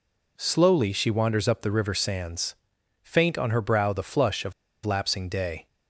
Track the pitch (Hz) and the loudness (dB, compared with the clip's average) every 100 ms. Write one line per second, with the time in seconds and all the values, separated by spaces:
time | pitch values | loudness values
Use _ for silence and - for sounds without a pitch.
0 | _ _ _ - - - 180 180 104 101 | _ _ _ -10 -4 4 4 4 2 0
1 | 120 107 113 110 110 113 107 107 101 95 | 0 0 0 2 0 0 0 0 0 -2
2 | - 95 85 85 - - _ _ _ _ | -2 -4 -6 -6 -8 -10 _ _ _ _
3 | - 170 170 - 120 117 104 110 104 98 | -2 2 2 0 0 0 2 2 2 -2
4 | - - 120 - 101 - _ _ 104 98 | -2 0 2 0 -8 -12 _ _ -2 -2
5 | - 101 92 95 90 80 _ _ | -2 -4 -4 -4 -4 -6 _ _